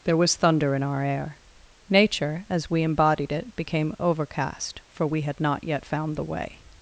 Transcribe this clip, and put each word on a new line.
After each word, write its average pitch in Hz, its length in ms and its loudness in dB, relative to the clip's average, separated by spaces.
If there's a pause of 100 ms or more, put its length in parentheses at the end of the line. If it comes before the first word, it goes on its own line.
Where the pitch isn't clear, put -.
There 165 140 2
was 175 180 4
thunder 151 380 4
in 135 80 0
our 139 220 -2
air; 143 340 -4 (500)
nature, 190 640 2
as 170 220 -2
we 165 100 2
embodied 156 500 2
it, 175 240 -6
became 156 440 -2
overcast 151 800 -4 (100)
for - 140 -2
we 156 160 0
had 147 180 -4
not 147 240 0
yet 147 220 -4
found 151 320 -4
the 147 80 -6
way. 156 380 -8 (220)